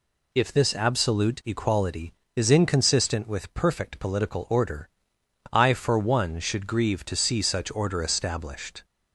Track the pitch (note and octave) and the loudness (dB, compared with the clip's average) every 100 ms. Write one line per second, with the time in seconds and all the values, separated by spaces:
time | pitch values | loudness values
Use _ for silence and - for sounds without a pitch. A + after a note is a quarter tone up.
0 | _ _ _ C3 A2+ C#3+ C3+ - A2+ B2+ | _ _ _ -2 2 2 2 2 0 0
1 | - G#2+ G#2+ B2+ - G2+ - G#2+ F#2+ E2 | 0 2 2 0 -8 -4 0 2 0 -4
2 | E2+ _ _ - G#2+ D3+ F3 C#3+ - C3+ | -12 _ _ -2 6 6 6 4 4 2
3 | - A2 G#2+ G2+ - - E3+ - - - | 2 -2 -2 -8 -6 -2 -2 -2 -10 -6
4 | G2 G2 G#2+ F2+ - A#2 A#2 D2 - _ | -4 -2 -2 -4 -2 0 0 -6 -12 _
5 | _ _ _ _ - A2 B2+ B2 - A2+ | _ _ _ _ -2 4 4 2 0 0
6 | G#2 C3 F2 E2 - G#2+ G2+ A2+ A2+ F#2+ | 2 0 0 -4 -4 -6 -2 0 2 0
7 | - - - A#2 - F#2+ F2 G#2+ G2+ F2+ | -4 -4 -2 0 -2 -4 -4 -4 -2 -2
8 | D#2+ - F#2 E2 D#2 C#2 - - _ _ | -2 -2 -2 -6 -8 -10 -14 -16 _ _
9 | _ | _